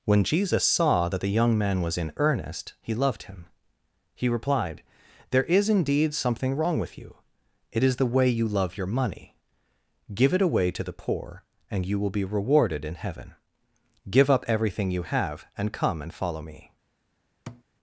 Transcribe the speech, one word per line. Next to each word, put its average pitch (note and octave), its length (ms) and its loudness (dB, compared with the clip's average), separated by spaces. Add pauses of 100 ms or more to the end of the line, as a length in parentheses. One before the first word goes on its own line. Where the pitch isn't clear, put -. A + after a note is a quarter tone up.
When G#2 200 6
Jesus E3 420 2
saw G#2 440 2
that F#2 120 -2
the G2 60 -2
young A2+ 300 2
man G2 240 2
was E2 160 0
in D#2+ 200 -2
earnest, G#2+ 640 -2
he A2+ 140 -4
loved B2+ 280 -2
him. F#2 220 -14 (720)
He B2 140 0
replied: A#2 520 -2 (480)
"There C3 140 2
is G3 260 2
indeed D3+ 460 2
something B2+ 400 -2
wrong D#3 240 0
with E2 180 -6
you. - 200 -16 (540)
It B2 120 2
is C3 140 2
the B2+ 140 0
way C3 160 4
you A2+ 200 2
love G2 300 0
your F#2+ 100 -2
money. A#2 500 -4 (760)
Give A#2+ 220 4
it F#3 80 2
away G#2+ 300 2
to - 120 -8
the F2 100 -6
poor, F2 500 -6 (260)
and F#2+ 160 -2
you G2+ 140 0
will G2+ 100 0
be G2 160 -2
rewarded G2+ 580 0
in D#2 120 -6
heaven. - 400 -8 (760)
Give C3 180 6
up C#3 200 2
everything G#2+ 420 0
you F2+ 140 0
have, F2 420 -4 (100)
and G#2+ 160 -2
come F2+ 300 -2
and D2 100 -8
follow D#2+ 300 -4
me." D#2 320 -14 (1120)